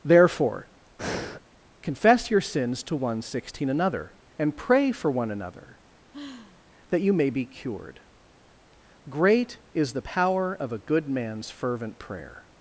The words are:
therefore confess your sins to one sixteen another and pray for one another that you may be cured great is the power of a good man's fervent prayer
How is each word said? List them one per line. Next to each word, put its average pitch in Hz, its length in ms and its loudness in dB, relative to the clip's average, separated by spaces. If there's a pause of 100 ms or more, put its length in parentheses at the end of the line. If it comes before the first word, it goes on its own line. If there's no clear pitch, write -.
therefore 147 640 6 (1120)
confess 214 480 4
your 202 120 4
sins 127 420 -4
to - 120 -4
one 120 260 -2
sixteen - 480 -6
another 139 440 -2 (240)
and 151 200 0
pray 269 340 4
for 180 180 -2
one 120 220 0
another 98 480 -12 (1120)
that 175 100 0
you 196 120 4
may 143 180 2
be 127 140 -4
cured - 560 -12 (1080)
great 196 500 2 (140)
is 139 200 0
the 127 80 -4
power 185 560 0
of 131 180 -6
a 113 60 -6
good 151 300 0
man's 113 420 -6
fervent 117 480 -6
prayer - 480 -14 (140)